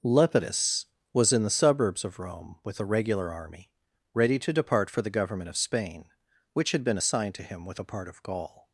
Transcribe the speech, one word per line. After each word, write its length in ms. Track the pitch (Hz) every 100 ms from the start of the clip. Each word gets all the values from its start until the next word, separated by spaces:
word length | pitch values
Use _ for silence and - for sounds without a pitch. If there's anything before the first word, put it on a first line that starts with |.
Lepidus 840 | 120 127 160 - 85 - - - - _ _
was 180 | 127 113
in 120 | 117
the 80 | 104
suburbs 520 | - 156 143 107 90
of 140 | 98 -
Rome 400 | 92 87 85 87
with 160 | - -
a 60 |
regular 460 | 101 107 110 101 87
army, 400 | 82 80 85 92 _ _ _ _
ready 240 | 117 117 131
to 120 | -
depart 380 | 160 - 113 98
for 140 | -
the 80 | 104
government 360 | 107 95 95 85
of 80 |
Spain, 500 | - - 120 95 82 - _ _ _ _
which 180 | - 156
had 120 | 156
been 140 | 123 98
assigned 380 | - 120 104
to 80 | -
him 240 | 95 90 87
with 120 | 92
a 60 |
part 240 | 95 107 90
of 140 | -
Gaul. 460 | - 92 82 - _